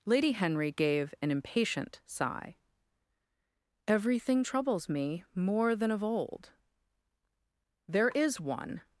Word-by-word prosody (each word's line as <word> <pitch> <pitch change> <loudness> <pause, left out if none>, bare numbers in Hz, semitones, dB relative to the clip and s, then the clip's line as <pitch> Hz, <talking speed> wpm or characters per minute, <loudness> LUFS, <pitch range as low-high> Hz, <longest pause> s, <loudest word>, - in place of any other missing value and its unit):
Lady 265 +7 +5
Henry 160 - 0
gave 145 -1 +1
an 145 - 0
impatient 175 +11 -1
sigh. - - -4 1.3
"Everything 240 +4 +3
troubles 255 -10 -1
me 150 +4 -3
more 215 +5 +2
than 225 0 +1
of 215 -1 -2
old. 220 +1 -4 1.3
There 215 +5 +4
is 295 -4 +2
one 140 -6 -6
210 Hz, 105 wpm, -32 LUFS, 155-235 Hz, 1.3 s, Lady